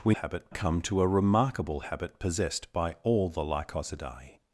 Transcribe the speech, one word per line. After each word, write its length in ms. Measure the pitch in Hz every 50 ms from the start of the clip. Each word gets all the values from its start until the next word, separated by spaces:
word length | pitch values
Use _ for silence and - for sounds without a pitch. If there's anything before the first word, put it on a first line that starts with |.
| -
We 120 | 113
habit 400 | 107 - - - - 87 - _
come 320 | - - - 82 82 87
to 180 | - - 101 95
a 80 | 92 92
remarkable 720 | 95 98 98 101 101 110 127 135 - - 85 80 78 71
habit 400 | - - - 73 - - _ _
possessed 520 | - 92 85 92 95 - - - - -
by 220 | - 87 85 85 82 _
all 260 | - 117 117 107 95 90
the 120 | 82 82
Lycosidae. 1000 | 76 78 76 73 78 - - 80 78 - - 69 73 65 60 64 67 69 - _ _ _